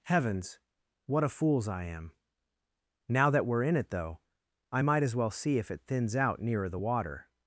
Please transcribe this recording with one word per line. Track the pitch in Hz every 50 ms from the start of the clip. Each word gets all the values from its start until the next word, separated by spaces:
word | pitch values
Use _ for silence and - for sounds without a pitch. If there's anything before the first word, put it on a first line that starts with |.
| _
Heavens, | - 175 170 131 113 98 95 90 - - _ _ _ _ _ _ _ _ _ _
what | - 135 156 151
a | 139
fools | - - 156 156 147 127 104
I | 107 95 90 87
am! | 85 82 80 80 80 - _ _ _ _ _ _ _ _ _ _ _ _ _ _ _ _ _ _
Now | - 117 131 139 147
that | 139 143 92
we're | 120 120 117 123
in | 151 175
it, | 147 113 _
though, | 104 90 82 80 82 - _ _ _ _ _ _ _ _ _ _
I | - 131
might | 139 147 147 151 147
as | 127 113
well | 123 117 110
see | - - - 151 143 120
if | 104 -
it | 92 82 _
thins | - 135 127 120 107 104
out | 131 135 120 95 -
nearer | 95 117 117 104 95 92
the | 87
water." | 90 98 113 123 117 98 80 69 - - _ _ _ _